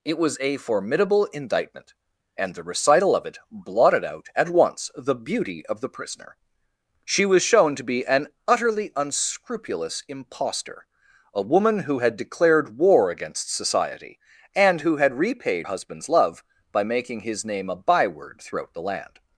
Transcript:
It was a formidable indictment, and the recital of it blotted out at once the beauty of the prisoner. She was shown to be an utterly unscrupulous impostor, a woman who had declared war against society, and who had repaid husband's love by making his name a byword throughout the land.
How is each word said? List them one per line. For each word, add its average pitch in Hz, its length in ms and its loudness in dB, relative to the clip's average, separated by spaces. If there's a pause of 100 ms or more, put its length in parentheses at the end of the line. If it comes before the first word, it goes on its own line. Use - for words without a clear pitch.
It 151 140 -4
was 151 220 0
a 139 180 -2
formidable 160 680 0
indictment, - 680 -6 (420)
and 92 200 -6
the 87 80 -12
recital 147 520 4
of 82 120 -2
it 78 100 -12 (140)
blotted 110 520 2
out 80 320 -10
at 160 140 0
once 165 460 2
the 131 180 -4
beauty 117 540 -6
of 107 120 -6
the 123 100 -8
prisoner. - 480 -14 (680)
She - 180 0
was 190 200 4
shown 165 320 4
to 131 80 -12
be 123 220 -4
an 139 220 2 (200)
utterly 214 480 0
unscrupulous - 1120 -6
impostor, - 800 -8 (460)
a 101 80 -2
woman 196 380 2
who 143 200 -2
had 117 180 2
declared 147 600 2
war 143 320 6
against 80 420 -8
society, - 640 -4 (380)
and 185 260 4
who 156 160 2
had 135 220 2
repaid 123 480 -2
husband's 87 440 -10
love 110 340 2 (280)
by 104 120 0
making 120 380 -4
his 107 220 -6
name 101 240 -6
a 90 80 -6
byword 92 680 -2
throughout - 320 -10
the 82 80 -12
land. 92 380 -8 (180)